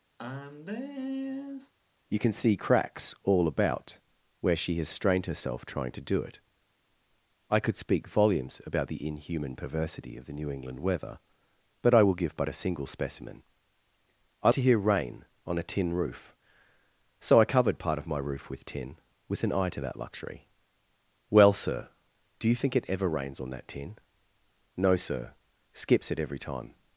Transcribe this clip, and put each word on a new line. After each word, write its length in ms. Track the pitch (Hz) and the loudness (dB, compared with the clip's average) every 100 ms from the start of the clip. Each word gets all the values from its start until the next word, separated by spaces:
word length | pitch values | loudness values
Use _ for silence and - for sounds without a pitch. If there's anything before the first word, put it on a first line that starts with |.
| _ _ 120 135 143 147 165 226 277 277 262 269 269 269 277 277 - _ _ _ _ | _ _ -10 -10 -12 -14 -10 -8 -8 -8 -6 -6 -6 -8 -8 -12 -14 _ _ _ _
You 100 | 104 | 0
can 140 | 113 | 0
see 220 | 101 120 | 2 2
cracks 600 | 98 - 120 - - - - | 2 2 2 2 -8 -8 -4
all 220 | - 92 82 | 2 4 4
about 520 | 76 98 - - - _ _ _ _ | 2 0 0 -8 -18 _ _ _ _
where 160 | 95 85 | 0 0
she 200 | - 85 | 0 -2
has 120 | 78 | -2
strained 380 | - 101 92 90 | 0 2 2 0
herself 380 | 82 - 60 | -6 -4 -6
trying 260 | - - 64 | -6 -6 -6
to 100 | - | -8
do 200 | 69 92 | -2 -2
it. 180 | - - _ _ _ _ _ _ _ _ _ _ _ | -2 -14 _ _ _ _ _ _ _ _ _ _ _
I 80 | 107 | 0
could 180 | - 101 | 0 -4
speak 300 | - 90 - | 0 -2 0
volumes 540 | - 107 85 64 - | 4 4 4 -2 -10
about 220 | - 78 71 | -4 -2 -2
the 180 | 80 | -4
inhuman 520 | 76 76 - 80 71 65 | -6 -6 -6 -4 -4 -6
perversity 600 | 69 78 80 - 62 57 | -6 -4 -4 -6 -12 -14
of 100 | 64 | -10
the 60 | |
New 180 | 71 76 | -8 -6
England 280 | 69 64 65 | -6 -8 -4
weather, 400 | 90 87 52 55 _ _ _ _ _ _ | -2 -2 -6 -14 _ _ _ _ _ _
but 100 | 120 | 6
I 100 | 117 | 8
will 120 | 101 | 6
give 220 | 90 82 - | 4 -2 -2
but 120 | 71 | -4
a 140 | - | -2
single 240 | 95 82 69 | -4 -4 -6
specimen. 560 | - 69 - 55 50 _ _ _ _ _ _ _ _ _ _ | -4 -6 -6 -12 -14 _ _ _ _ _ _ _ _ _ _
I 100 | 110 | 2
to 100 | 131 | 4
hear 160 | 127 113 | 4 4
rain 460 | 101 98 64 55 - _ - | 4 2 0 -8 -18 _ -4
on 120 | 85 | -4
a 60 | |
tin 300 | 82 - 87 | -2 0 0
roof. 420 | 87 73 62 - _ _ _ _ _ _ _ _ _ | 0 -2 -6 -18 _ _ _ _ _ _ _ _ _
So 200 | - 123 | 6 6
I 60 | 110 | 8
covered 320 | 131 123 80 | 4 2 0
part 200 | - 73 | -2 -2
of 80 | 71 | -2
my 120 | 73 | -4
roof 320 | 69 69 - | -2 -6 -8
with 160 | - - | -10 -8
tin, 300 | 71 65 - _ _ _ | -8 -8 -12 _ _ _
with 160 | 98 | -2
an 80 | 110 | 0
eye 180 | 95 92 | 0 0
to 100 | - | -2
that 200 | 69 - | -6 -6
luxury. 480 | 58 - - - _ _ _ _ _ _ _ _ _ | -10 -10 -12 -12 _ _ _ _ _ _ _ _ _
Well, 240 | 107 101 | 10 10
sir, 360 | 98 - 62 - _ _ _ _ _ | 8 -2 -4 -8 _ _ _ _ _
do 100 | 110 | 0
you 80 | 120 | 0
think 200 | 135 120 | 0 -2
it 100 | - | -2
ever 200 | 92 92 | -2 0
rains 320 | 78 69 67 | 0 -4 -6
on 100 | 64 | -8
that 180 | 65 - | -8 -10
tin? 280 | 71 73 110 _ _ _ _ _ _ _ - | -10 -10 -12 _ _ _ _ _ _ _ 0
No, 200 | 95 92 | 4 4
sir; 380 | - 65 58 - _ _ _ | 0 -6 -8 -16 _ _ _
skips 400 | - - 120 - | -12 2 2 2
it 80 | 82 | -4
every 180 | 78 69 | -4 -6
time. 400 | - 67 55 - _ | -8 -8 -10 -18 _